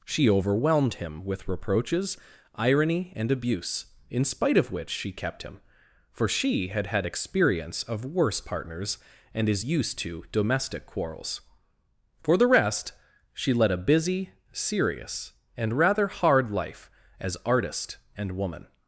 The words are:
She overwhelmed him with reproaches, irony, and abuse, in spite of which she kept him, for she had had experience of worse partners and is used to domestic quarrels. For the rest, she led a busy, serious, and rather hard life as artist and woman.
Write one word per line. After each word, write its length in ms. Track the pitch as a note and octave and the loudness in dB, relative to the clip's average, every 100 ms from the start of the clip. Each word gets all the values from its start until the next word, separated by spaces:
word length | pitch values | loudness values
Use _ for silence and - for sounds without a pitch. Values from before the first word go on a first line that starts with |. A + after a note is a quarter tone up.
She 240 | - - B2 | -6 2 4
overwhelmed 640 | G2 F#2+ G#2 D3 D#3 C3 | 4 2 2 2 4 2
him 300 | - E2 D#2 | -2 -8 -8
with 220 | F#2+ F#2+ - | -6 -6 -4
reproaches, 680 | F#2 - G2+ B2 E3+ G3 - - - _ | -4 0 0 2 -2 -2 -8 -12 -20 _
irony, 580 | - A#2+ C#3 D#3 E3+ F3+ | -2 2 2 2 0 -4
and 160 | - A2+ | -4 -2
abuse, 560 | C3 A#2+ F#2+ - - - - - | 0 0 -2 -2 -4 -6 -20 -6
in 160 | B2 | 0
spite 320 | - - C4 A#3+ | 0 2 4 4
of 140 | B2+ | 2
which 180 | F2 D#2 | -6 -6
she 220 | - G#2 | -8 -8
kept 320 | - F2 - | -6 -8 -8
him, 180 | - - _ _ _ _ _ | -16 -16 _ _ _ _ _
for 160 | - A2 | -2 0
she 400 | - C4+ E3+ F#2 | 0 0 0 -2
had 200 | G#2+ F#2 | -4 -2
had 180 | G#2 | -2
experience 800 | F2+ - - F#3+ D#3+ F2 D#2 - | -2 -2 -2 2 2 2 -4 -8
of 220 | - A2 | -6 -6
worse 360 | C3 F3+ C3 - | -4 2 2 2
partners 560 | - E2+ D#2+ E2 G2+ - - - _ | -2 -8 -6 -6 -4 -6 -10 -20 _
and 140 | A2+ A2 | 0 2
is 180 | G2+ | 2
used 360 | - F3 - - | 0 0 0 -2
to 260 | E2+ E2 - | -4 -8 -2
domestic 540 | A2 G#2 B2+ - D#2+ | 0 2 0 -2 -8
quarrels. 560 | - G#2 E2 A#1 - - _ _ _ _ _ _ _ _ | -8 -8 -6 -8 -8 -10 _ _ _ _ _ _ _ _
For 140 | - F3+ | 2 4
the 100 | B3 | 6
rest, 460 | B3 G#2+ - - - _ _ _ | 6 4 -2 -6 -14 _ _ _
she 200 | - - | -6 0
led 180 | A#2+ G#2+ | 4 4
a 60 | F2+ | 4
busy, 540 | F#2 D#3+ E3 F#3 F#3 _ _ | 2 2 2 -4 -6 _ _
serious, 840 | - - G#3 A2 C2 - - - _ _ | -6 -2 0 0 -2 -8 -10 -10 _ _
and 220 | - A2+ B2 | -6 -2 2
rather 300 | E3+ G#3 G3 | 2 2 -2
hard 420 | - E3+ C3+ A#2+ | 2 4 4 2
life 400 | G2+ D#2 - - _ _ - | -4 -4 -10 -20 _ _ -6
as 180 | F#2+ - | -6 -4
artist 520 | A#2 B2 F2 - - - _ - | 0 0 0 -6 -8 -12 _ -8
and 140 | G2+ | -6
woman. 380 | F#2 F#2+ E2 - _ | -4 -4 -6 -16 _